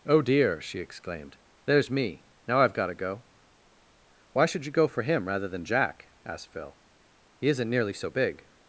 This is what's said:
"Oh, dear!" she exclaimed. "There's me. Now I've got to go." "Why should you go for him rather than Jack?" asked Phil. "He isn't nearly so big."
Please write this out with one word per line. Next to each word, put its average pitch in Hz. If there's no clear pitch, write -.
"Oh, 151
dear!" 120
she -
exclaimed. 78
"There's 139
me. 123
Now 120
I've 123
got 101
to 90
go." 95
"Why 147
should 156
you 151
go 160
for 120
him 123
rather 98
than 90
Jack?" 107
asked 82
Phil. 73
"He 127
isn't 123
nearly 117
so 92
big." 95